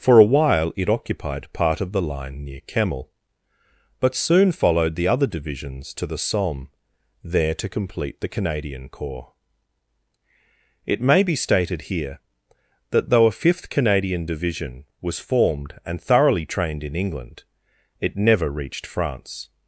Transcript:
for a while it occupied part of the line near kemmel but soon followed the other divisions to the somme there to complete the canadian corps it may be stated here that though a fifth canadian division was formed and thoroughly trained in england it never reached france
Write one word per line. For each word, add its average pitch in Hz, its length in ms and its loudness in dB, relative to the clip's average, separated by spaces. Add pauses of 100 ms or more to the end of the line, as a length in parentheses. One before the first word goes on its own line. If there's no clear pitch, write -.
for 123 160 8
a 110 80 12
while 113 500 2
it 90 140 -2
occupied - 640 -4
part 80 260 0
of 95 120 -4
the 101 100 0
line 69 420 -6
near 69 180 -12
kemmel 80 500 -4 (880)
but 127 160 0
soon 185 360 2
followed 82 440 2
the 85 120 0
other 131 200 2
divisions 71 680 -8
to - 140 -6
the 80 100 -6
somme 78 520 -4 (540)
there 80 300 0
to 95 160 -6
complete 90 500 -6
the - 140 -6
canadian 73 560 -6
corps 67 440 -10 (1500)
it 101 140 -2
may 139 200 4
be 185 140 0
stated 90 480 0
here 73 360 -6 (720)
that 117 220 0
though 117 160 6
a 107 100 0
fifth - 320 0
canadian 98 560 0
division 78 600 -4 (160)
was 87 180 -4
formed 82 540 0 (120)
and 85 160 -4
thoroughly 123 440 4
trained 78 400 -4
in 71 100 -8
england 76 480 -6 (560)
it - 160 -4
never 98 340 4
reached 71 380 -8
france - 600 -6 (180)